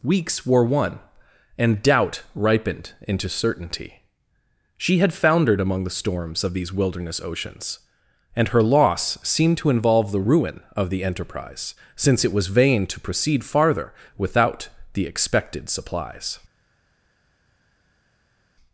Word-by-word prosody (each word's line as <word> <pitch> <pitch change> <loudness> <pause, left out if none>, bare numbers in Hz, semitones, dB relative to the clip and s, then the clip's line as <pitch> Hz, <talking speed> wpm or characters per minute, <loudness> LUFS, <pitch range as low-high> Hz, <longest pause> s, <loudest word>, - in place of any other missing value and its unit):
Weeks 175 0 -1
wore 125 -1 +5
one, 145 +4 0 0.6
and 115 -3 +2
doubt - - +3
ripened 110 +1 -1
into 95 -2 -3
certainty. 90 -3 -4 0.7
She 180 +1 +2
had 185 -1 +3
foundered 155 -12 +4
among 95 0 -1
the 90 - -6
storms 90 -3 -3
of 95 -2 -2
these 90 0 -5
wilderness 90 -4 -3
oceans; - - -7 0.6
and 115 -1 +2
her 120 -2 +4
loss 145 +6 +3
seemed 165 +1 +2
to 155 - +1
involve 115 -4 +3
the 100 0 -1
ruin 155 +7 +2 0.2
of 100 -3 -1
the 95 0 -3
enterprise, 95 -2 -7 0.2
since 130 -4 +4
it - - +1
was 100 -3 0
vain 120 -1 +4
to 85 - -8
proceed 135 +8 -1
farther 155 +1 +1 0.2
without - - +1 0.2
the - - -2
expected - - -1
supplies. - - -5
110 Hz, 130 wpm, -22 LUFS, 95-140 Hz, 0.7 s, wore